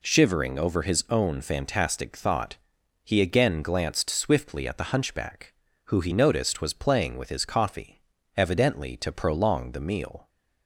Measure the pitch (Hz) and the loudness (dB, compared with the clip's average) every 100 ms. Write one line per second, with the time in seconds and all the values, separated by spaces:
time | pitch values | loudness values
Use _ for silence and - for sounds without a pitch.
0 | - - 135 87 64 67 87 85 78 82 | 2 4 4 4 -2 0 0 0 0 -2
1 | - 113 95 69 - 73 69 107 80 - | 0 2 2 -2 -4 -4 -2 -2 -2 -2
2 | 64 - 107 76 - - _ _ _ _ | -8 -4 -2 -2 -4 -14 _ _ _ _
3 | - 107 92 120 123 80 80 90 80 - | 0 2 4 4 4 2 0 0 0 -2
4 | - - - 147 - 73 65 - - 131 | -4 -4 2 0 0 -6 -6 -6 -2 -2
5 | 127 - 58 - - _ _ _ - 101 | -2 -6 -10 -12 -20 _ _ _ -2 0
6 | 85 90 147 76 64 - 76 - - 131 | 0 2 4 2 -2 -4 -6 -2 2 2
7 | 71 60 - 67 - 117 107 - - _ | 0 -4 -8 -6 -2 0 0 -2 -16 _
8 | _ _ _ - 90 90 135 71 67 60 | _ _ _ -2 2 4 2 0 -8 -6
9 | - - 85 78 107 76 62 69 76 101 | -8 -2 -2 2 2 0 -4 -6 -4 -4
10 | 71 - _ _ _ _ | -6 -12 _ _ _ _